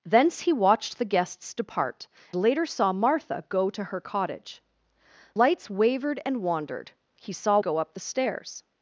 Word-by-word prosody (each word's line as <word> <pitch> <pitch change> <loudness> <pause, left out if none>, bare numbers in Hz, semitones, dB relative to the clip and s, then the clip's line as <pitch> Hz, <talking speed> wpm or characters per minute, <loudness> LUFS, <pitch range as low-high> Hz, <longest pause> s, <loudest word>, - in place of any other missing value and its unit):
Thence 250 - +5
he 345 - +3
watched 210 -4 +3
the 245 - -1
guests 180 -3 -1
depart, 235 - -4 0.3
later 235 - +3
saw 245 -11 +1
Martha 245 +11 0
go 190 0 +1
to 205 0 -7
her 185 -1 -7
cottage. 195 0 -5 0.7
Lights 245 - +3
wavered 260 +8 +1
and 260 -5 -2
wandered. 165 -4 -4 0.3
He 205 -4 -10
saw 205 +3 +3
go 180 -6 +1
up 160 - -3
the 190 - -11
stairs. 260 +7 -4
210 Hz, 155 wpm, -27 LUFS, 185-260 Hz, 0.7 s, Thence